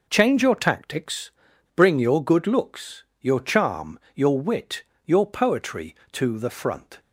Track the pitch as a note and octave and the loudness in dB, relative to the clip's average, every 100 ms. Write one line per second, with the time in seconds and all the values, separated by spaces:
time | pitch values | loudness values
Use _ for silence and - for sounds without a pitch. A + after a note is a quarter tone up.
0 | _ - A3 C4+ B3+ G#3+ - - - D3+ | _ 2 4 4 2 2 0 -2 -6 -12
1 | - - - _ _ _ _ - F#3+ C#3+ | -10 -14 -14 _ _ _ _ 4 4 4
2 | A#2+ D3 C#3 E3 G3+ B3 - - - - | 2 0 2 0 2 -2 -2 -14 -18 -20
3 | _ _ B2+ C3 C3 A3 D#3+ E2 D#2 - | _ _ -2 -2 2 2 2 -4 -12 -16
4 | _ - C#3 C#3 D#3+ A#3 - - - _ | _ 0 2 2 -2 -6 -6 -16 -16 _
5 | - F3+ G#3 - B3+ B2+ - F2 D#2+ _ | 0 0 0 0 0 0 -6 -12 -12 _
6 | _ - C3 A2 A#2+ - C3 D#2+ _ - | _ -4 -4 -2 -8 -6 -6 -6 _ -20
7 | _ | _